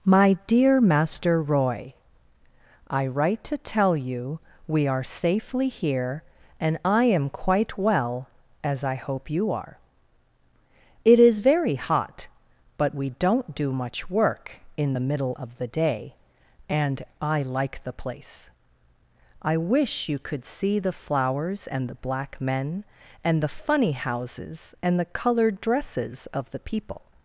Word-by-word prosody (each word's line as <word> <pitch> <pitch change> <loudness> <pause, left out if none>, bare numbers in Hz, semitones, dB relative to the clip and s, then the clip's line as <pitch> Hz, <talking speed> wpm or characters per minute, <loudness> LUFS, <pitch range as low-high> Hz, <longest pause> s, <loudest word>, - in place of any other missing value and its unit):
"MY 195 0 +7
DEAR 260 +3 +6
MASTER 165 -2 +4
ROY: 135 -3 0 1.0
"I 135 0 0
write 150 - 0
to 300 - -3
tell 200 -9 +2
you 130 +2 -5 0.3
we 155 -3 +1
are 130 -1 0
safely 220 - 0
here 140 - -3 0.4
and 160 0 0
I 205 +6 +4
am 175 - +3
quite 190 +9 0
well 135 - 0 0.3
as 140 -2 -2
I 130 -1 -1
hope 130 +2 -7
you 180 +8 0
are. - - -7 1.2
It 235 +1 +9
is 235 -3 +8
very 310 +8 +4
hot, - - -2 0.5
but 145 0 0
we 135 -1 -3
don't 180 - 0
do 140 -2 -2
much 125 +6 -5
work 215 +3 0 0.2
in 145 -2 0
the 130 - -2
middle 135 -1 -1
of 125 -3 -12
the 125 -1 -5
day 155 -3 -2 0.5
and 145 -3 0 0.2
I 150 0 +1
like 135 0 -4
the - - -7
place. - - -11 0.9
I 155 +1 +1
wish 220 - +1
you 145 - -1
could 135 -1 -8
see 200 +6 -1
the 190 -2 -1
flowers 145 +6 -2
and 130 -2 -3
the - - -11
black 130 +2 -5
men 135 +9 -3 0.4
and 165 -1 +3
the 150 - 0
funny 300 - +1
houses 125 +4 -6
and 180 0 +2
the 175 - 0
colored 225 +1 +1
dresses 250 +6 -2
of - - -5
the - - -8
people. 215 -1 -8
155 Hz, 145 wpm, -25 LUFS, 135-200 Hz, 1.2 s, It